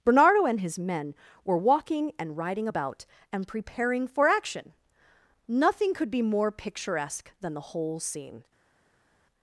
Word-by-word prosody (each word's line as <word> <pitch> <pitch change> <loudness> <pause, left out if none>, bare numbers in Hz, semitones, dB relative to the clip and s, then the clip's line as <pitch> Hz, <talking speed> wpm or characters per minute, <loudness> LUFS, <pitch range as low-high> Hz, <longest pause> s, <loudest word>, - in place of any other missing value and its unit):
Bernardo 325 +11 +8
and 230 -2 +1
his 175 -2 -5
men 165 -5 -4 0.3
were 185 -2 +2
walking 300 - +2
and 160 -2 -7
riding 185 +7 -3
about, 145 -11 -4 0.3
and 190 -2 -4
preparing 245 +4 -2
for 285 +4 +4
action. 415 +1 0 0.7
Nothing 375 - +3
could 320 -3 -3
be 255 -2 0
more 215 -1 +1
picturesque 160 -8 -6
than 175 -4 -6
the 145 +3 -12
whole 160 -1 -4
scene. 140 -8 -7
215 Hz, 140 wpm, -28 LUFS, -, 0.7 s, Bernardo